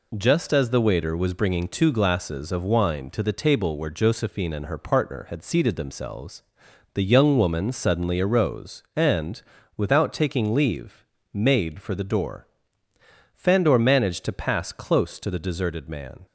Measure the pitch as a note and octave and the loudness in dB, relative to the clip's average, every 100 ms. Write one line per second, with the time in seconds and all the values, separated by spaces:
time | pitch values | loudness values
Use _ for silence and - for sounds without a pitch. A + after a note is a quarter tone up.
0 | _ A2 A2+ D#3+ - C#3+ B2 B2 A2 F2+ | _ 0 2 2 2 2 4 4 4 2
1 | D#2+ E2 F2+ F2+ G2+ F2+ F2+ - E3 A2+ | 0 0 -2 0 0 0 -2 2 2 4
2 | G2 F2+ - C#2 D2+ F2+ F#2 A2+ F#2+ D2 | 2 0 -4 -8 -4 -4 0 2 2 -2
3 | C2+ - G#2 - D#3 C3+ F2+ D2+ D#2 D#2+ | -6 -4 -2 0 0 2 0 -2 -6 0
4 | A2 A#2 G#2+ - E2+ D#2 D2 D#2 - C3+ | 0 2 -4 -4 -4 -4 -6 -10 0 0
5 | - C2 A#1+ E2 - F3 C3+ D#2+ C#2 - | 0 -8 -10 -12 -2 0 0 -2 -8 -8
6 | B1 G#1 C#2+ - _ _ - - _ - | -10 -10 -12 -16 _ _ -20 -20 _ -4
7 | G2 B2 D3 C#3 F2+ E2 G#2 B2+ G#2 F2 | 4 6 6 4 2 2 -2 -2 0 0
8 | F2 F2+ G2 A#2 E2+ A1 G#1 - _ - | 0 0 0 2 0 -4 -14 -20 _ -2
9 | D#3+ F2+ D#2 - _ - _ - G2+ C#3+ | 0 0 -4 -10 _ -20 _ -6 2 2
10 | C3 - D3+ C3 G#2+ A#2+ C#3+ D2 A1+ - | 2 0 -2 0 0 2 0 -2 -8 -20
11 | _ _ _ G2+ A#2+ B2+ E2 E2 - F#2 | _ _ _ 0 2 2 0 -6 -8 -6
12 | G2 G#2+ C#2+ G1+ _ _ _ _ _ _ | -2 -2 -2 -8 _ _ _ _ _ _
13 | _ _ _ _ - F#3 D#3+ B2 A#2+ C#3 | _ _ _ _ 2 4 6 6 6 4
14 | G2+ F2 - - - G2+ E2+ - - D#3 | 2 -2 -6 -4 -4 -4 -4 -14 0 0
15 | F2 - G#2 F2+ F2+ E2+ F2+ D#2 C#2+ D2 | 0 -4 -6 -4 -4 -2 -2 -4 -8 -10
16 | C2+ - F#2+ | -10 -16 -20